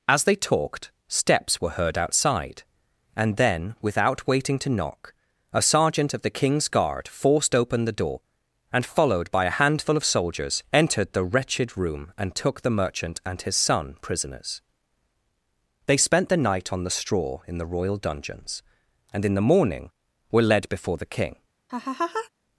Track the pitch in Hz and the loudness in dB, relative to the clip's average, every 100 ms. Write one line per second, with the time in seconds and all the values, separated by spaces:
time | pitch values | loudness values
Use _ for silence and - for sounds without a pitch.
0 | - 147 - 202 - 92 73 - - _ | 4 2 2 0 0 0 0 -8 -16 _
1 | _ - - 151 - - 87 - 85 85 | _ -2 2 2 2 -2 -2 -2 -2 -2
2 | 85 - 151 107 69 - - _ _ _ | -2 0 0 -2 -4 -14 -20 _ _ _
3 | _ - 110 104 123 85 90 113 107 107 | _ -2 0 2 2 2 -4 -4 -2 0
4 | 107 135 - 135 135 139 143 113 73 - | 0 0 0 0 0 -2 0 -2 -2 -8
5 | - _ _ _ _ 113 - 156 160 156 | -20 _ _ _ _ 0 4 4 4 2
6 | 143 - 107 - 135 147 - 117 82 67 | -2 -2 -4 0 0 2 2 2 2 -4
7 | - - 139 151 - 127 120 117 113 107 | -10 0 4 4 4 2 2 0 -2 -2
8 | 82 65 _ _ _ _ _ 123 117 - | -4 -4 _ _ _ _ _ -2 0 2
9 | 147 92 85 95 92 - 143 151 - 151 | 4 2 0 0 0 2 2 2 0 0
10 | - 117 87 78 71 - - 143 160 - | 2 0 0 -4 -6 -6 0 2 4 0
11 | 95 98 90 123 135 - 123 - 87 73 | 0 -2 0 0 0 -4 -2 -2 -4 -4
12 | 76 - 95 - 143 - 127 107 90 - | -10 -6 -6 -2 -2 -2 0 0 0 -2
13 | 82 85 92 90 - - - 120 69 67 | -8 -8 -8 -6 -2 0 2 0 -2 -12
14 | - 90 69 64 - - _ _ _ _ | -6 -4 -4 -10 -12 -14 _ _ _ _
15 | _ _ _ _ _ _ _ _ - 139 | _ _ _ _ _ _ _ _ 0 2
16 | - 170 185 175 117 95 - 92 90 - | 4 2 4 2 2 0 -2 -4 -2 -4
17 | - 101 69 65 - 87 82 87 92 101 | -2 -2 -2 -8 -8 -8 -4 -2 -2 -2
18 | 85 73 - - - - _ _ _ _ | -4 -6 -10 -12 -12 -12 _ _ _ _
19 | _ 101 101 98 110 185 131 65 69 _ | _ -2 0 2 4 4 2 -2 -12 _
20 | _ _ _ 113 113 104 - 98 - 85 | _ _ _ 2 6 4 2 -6 -4 -6
21 | - - 80 - _ _ _ 247 269 254 | -6 -4 -4 -6 _ _ _ -10 -8 -4
22 | 339 440 466 _ _ | -4 -4 -10 _ _